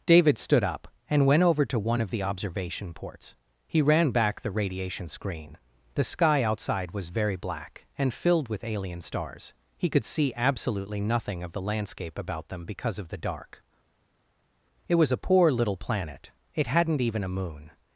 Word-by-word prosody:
David 170 -7 +8
stood - - +4
up, - - -3 0.2
and 145 -2 +5
went 150 +6 +7
over 165 -4 +5
to 130 - -2
one 115 +2 +1
of 110 - -2
the 100 -1 -2
observation 95 -1 -4
ports. - - -10 0.3
He 160 - +3
ran 150 +2 +5
back 115 -3 +1
the 105 - -3
radiation 95 -3 -3
screen. 80 -2 -7 0.4
The - - +1
sky 155 -4 +4
outside 110 -5 -1
was 95 -4 -5
very 105 +2 0
black, 85 -5 -8
and 135 -3 +1
filled 170 -7 +2
with 110 -1 -5
alien 95 -6 -5
stars. - - -5 0.2
He - - 0
could - - +2
see 145 -5 +2
absolutely 105 -5 0
nothing 105 -4 -1
of 85 - -8
the 100 - -5
landscape 100 -5 -4
about - - -6
them 90 -3 -8
because 105 +3 -4
of 100 -5 -8
the - - -7
dark. - - -7 1.2
It 175 - +2
was 160 -5 +5
a 125 - +3
poor 185 0 +5
little 120 -7 +1
planet. 90 - -5 0.2
It - - 0
hadn't 165 +1 +3
even 110 -4 0
a - - -4
moon. 85 -5 -6
105 Hz, 180 wpm, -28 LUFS, 95-135 Hz, 1.2 s, David